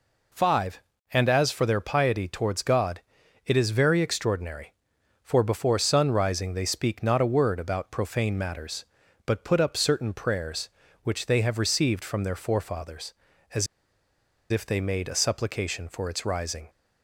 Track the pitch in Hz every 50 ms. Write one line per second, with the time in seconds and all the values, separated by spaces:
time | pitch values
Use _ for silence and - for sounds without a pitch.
0 | _ _ _ _ _ _ _ - 180 180 160 117 95 95 - - _ _ _ _
1 | _ _ - 127 123 123 123 139 151 143 - - 131 113 110 104 - - - 143
2 | 143 131 110 104 95 87 - - 120 104 98 - - - 127 127 107 90 87 -
3 | _ _ _ _ _ _ _ _ _ - 127 127 117 107 110 120 139 151 165 170
4 | 165 - - - - 117 101 87 87 85 78 73 76 - _ _ _ _ _ _
5 | _ _ _ _ _ - - 127 110 107 110 - - 127 113 107 - - - 143
6 | 147 143 117 104 95 95 92 87 95 92 90 92 95 - - - - 120 104 -
7 | - 110 117 127 131 117 120 147 143 113 90 85 85 95 95 92 - _ - -
8 | 104 - - 123 113 107 101 95 95 90 85 78 78 78 - - - _ _ _
9 | _ _ _ _ _ - 113 - _ - 175 170 160 143 - - - - 147 -
10 | 127 110 98 - - 123 107 92 82 80 78 - - - _ _ _ _ _ _
11 | _ 117 107 - - - 123 120 107 120 113 113 - - - - 160 131 107 95
12 | - - - 107 98 95 90 - - - 110 107 - - 92 85 85 82 80 78
13 | - - _ _ _ _ _ _ _ _ - 117 101 - _ _ _ _ _ _
14 | _ _ _ _ _ _ _ _ _ _ 113 107 - - 107 98 95 98 95 95
15 | 92 - 85 - - - 104 - 117 104 - - 98 90 - - 87 85 - -
16 | 95 87 85 - - 104 92 87 85 82 - 78 78 - _ _ _ _ _ _